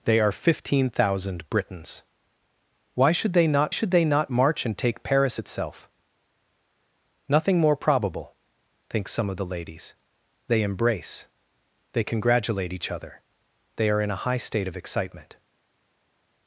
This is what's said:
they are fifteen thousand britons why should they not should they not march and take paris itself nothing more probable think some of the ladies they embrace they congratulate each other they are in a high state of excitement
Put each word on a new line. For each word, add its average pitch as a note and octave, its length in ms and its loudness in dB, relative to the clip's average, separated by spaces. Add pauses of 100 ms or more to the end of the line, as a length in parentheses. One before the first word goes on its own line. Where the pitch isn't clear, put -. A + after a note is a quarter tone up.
they A2+ 140 4
are G#2+ 120 4
fifteen C#3 580 0
thousand F#2+ 600 -2
britons F#2+ 520 -4 (960)
why C3 160 4
should F3 220 -2
they E3+ 120 6
not D3 300 0
should F#3+ 220 -4
they F3 120 4
not D3+ 300 2
march C3 340 2
and A2 100 -2
take - 280 -2
paris C#3 360 2
itself - 520 -6 (1400)
nothing E3 320 2
more D3+ 160 4
probable G2+ 600 -2 (540)
think G#2 200 -4
some G#2 200 -2
of F#2+ 80 -4
the F#2+ 80 -2
ladies E2+ 500 -10 (520)
they A2+ 140 4
embrace G2+ 680 -2 (640)
they A2+ 140 -2
congratulate A2 680 0
each F#2 180 -8
other D#2+ 320 -10 (540)
they A2 140 0
are G#2 100 2
in G#2 120 -2
a G2 120 -6
high B2+ 140 -2
state G2 320 -2
of F2 80 -10
excitement - 580 -6 (1120)